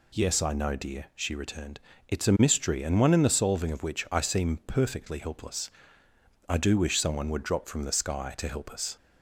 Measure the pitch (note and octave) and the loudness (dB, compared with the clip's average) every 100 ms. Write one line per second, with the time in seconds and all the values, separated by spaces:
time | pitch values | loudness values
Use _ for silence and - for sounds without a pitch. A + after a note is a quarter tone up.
0 | _ - F#2 - D#2+ D2 D2 C#2 C#2+ C2+ | _ 0 0 2 0 0 -2 -2 -6 -8
1 | - - - C#2+ C2+ - C#2+ D2 - - | -12 -10 -8 -6 -8 -10 -12 -16 -20 -20
2 | _ G2 - G2 C3+ - - C#2 D#2 F#2 | _ 0 4 6 6 6 2 -2 2 4
3 | C#3 E3+ C#3+ - G2 F#2+ E2 D2+ D#2+ D2+ | 6 6 4 4 2 2 -2 -4 -4 -6
4 | - E2 - F#2+ E2+ D#2 - - B2+ - | -2 -2 0 0 0 -2 -2 -2 -2 -4
5 | - D2+ E2 D2+ - - - _ - _ | -8 -8 -8 -10 -10 -10 -10 _ -20 _
6 | _ _ _ _ - F2 G2+ G#2 D#2+ - | _ _ _ _ -2 2 4 4 4 2
7 | E2 D2 D2+ D2+ - E2 - D#2 C#2 - | 0 -2 -2 -4 -2 -4 -2 -6 -2 -2
8 | - C#2 C2+ - D2 C#2+ - - - - | -2 -6 -8 -8 -6 -6 -10 -8 -10 -10
9 | _ _ | _ _